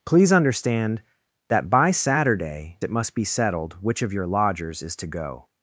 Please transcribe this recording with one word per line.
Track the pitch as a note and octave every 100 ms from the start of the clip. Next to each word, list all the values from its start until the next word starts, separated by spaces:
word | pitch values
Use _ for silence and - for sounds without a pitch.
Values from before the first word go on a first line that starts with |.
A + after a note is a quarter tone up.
Please | - E3 G3
understand | F#3 C#3+ A#2+ B2 A2+ A2 A2 _ _ _ _ _
that | A2 D#2+
by | B2+ E3
Saturday | F#3 - C#3+ C#3 G#2 D#2+ D2+ D#2 -
it | -
must | A2+ A2+
be | -
settled | G#2 - A2 F2 D#2+ F2
which | G#2 A2+
of | A2+
your | G2 F2+
lodgers | G2+ G#2 F2 E2 D#2+
is | E2 -
to | E2
go.' | E2+ D2+ C2 _ _